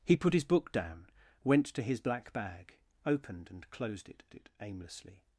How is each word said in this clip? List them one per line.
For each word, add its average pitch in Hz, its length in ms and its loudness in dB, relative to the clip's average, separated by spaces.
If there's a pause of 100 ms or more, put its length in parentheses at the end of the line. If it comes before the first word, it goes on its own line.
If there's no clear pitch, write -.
He 175 100 8
put 175 180 2
his 165 100 4
book 170 280 2
down, 85 360 -6 (360)
went 143 240 6
to - 140 -6
his 117 200 -2
black 120 320 -4
bag, 92 440 -8 (300)
opened 120 440 -2
and 92 200 -14
closed 107 380 -8
it - 260 -20
it - 160 -20 (120)
aimlessly. 95 640 -14 (140)